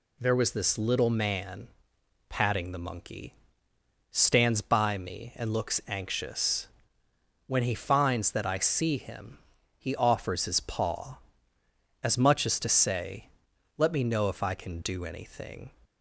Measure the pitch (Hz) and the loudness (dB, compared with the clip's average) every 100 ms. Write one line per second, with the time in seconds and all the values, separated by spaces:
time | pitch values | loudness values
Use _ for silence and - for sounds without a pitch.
0 | _ _ 127 127 120 - - - 110 123 | _ _ 2 4 2 0 -2 0 2 4
1 | 117 113 104 98 95 98 113 _ _ _ | 4 2 0 -2 -4 -12 -14 _ _ _
2 | _ _ _ - 104 98 87 90 87 87 | _ _ _ 0 2 2 -2 -6 -8 -10
3 | - - - - _ _ _ _ _ _ | -12 -12 -12 -16 _ _ _ _ _ _
4 | _ - - 123 120 110 - 110 107 101 | _ 0 4 6 6 2 2 2 2 -2
5 | 92 95 120 - 113 110 - - - 98 | -6 -12 -14 -6 -2 -2 -2 -6 -4 -8
6 | 95 - - - - - - _ _ _ | -4 -6 -6 -4 -2 -2 -6 _ _ _
7 | _ _ _ _ - 131 123 110 - 139 | _ _ _ _ -2 0 0 -4 2 4
8 | 139 120 104 113 101 95 - - 165 143 | 4 2 0 -2 -2 -2 -2 0 0 -2
9 | - 110 98 143 _ _ _ _ 131 131 | -6 -14 -16 -18 _ _ _ _ -6 2
10 | 120 117 - 90 - 87 - - 90 - | 4 4 0 -4 -2 -4 -4 -2 -2 -2
11 | 131 135 - _ _ _ _ _ _ _ | -10 -16 -20 _ _ _ _ _ _ _
12 | 120 123 131 147 113 - 113 - 120 92 | -2 4 4 4 2 -2 2 2 2 0
13 | 90 104 - _ _ _ _ - 160 160 | -4 -10 -14 _ _ _ _ 0 0 2
14 | 120 113 101 - 98 95 - 85 87 92 | 2 2 0 0 -4 -4 -6 -6 -4 -4
15 | 87 85 - - - - 110 _ _ _ | -6 -10 -12 -12 -12 -12 -16 _ _ _